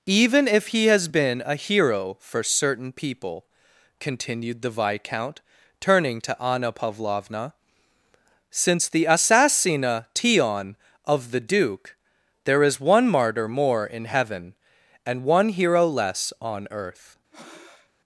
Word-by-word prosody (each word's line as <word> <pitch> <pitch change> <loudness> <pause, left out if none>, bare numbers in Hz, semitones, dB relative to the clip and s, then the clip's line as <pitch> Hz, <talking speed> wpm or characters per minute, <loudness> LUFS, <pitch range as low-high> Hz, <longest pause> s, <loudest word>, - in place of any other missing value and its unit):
Even 245 +8 +4
if 210 -2 +2
he 220 -1 +2
has 205 -5 +5
been 140 -7 0
a 145 - -2
hero 105 - 0
for - - -6
certain 130 -3 0
people," 135 -6 -9 0.5
continued 120 -3 -7
the 125 - -4
viscount, 105 -2 -5 0.4
turning 155 - +2
to 125 - -7
Anna 125 -2 -2
Pavlovna," 110 +3 -7 1.0
since 175 -3 +2
the 165 0 +1
assassina 165 - +4
tion 105 - +1 0.3
of 135 -5 -2
the 125 -1 -3
duke 120 - -2 0.5
there 140 +2 +4
is 140 -1 +2
one 215 - +4
martyr 115 - 0
more 120 -3 -1
in 115 0 -12
heaven, 110 -9 -4 0.5
and 125 +1 -6
one 185 +8 +4
hero 175 -3 +2
less 130 - -3
on 105 -3 -8
earth." 100 -4 -13
130 Hz, 125 wpm, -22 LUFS, 115-175 Hz, 1.0 s, has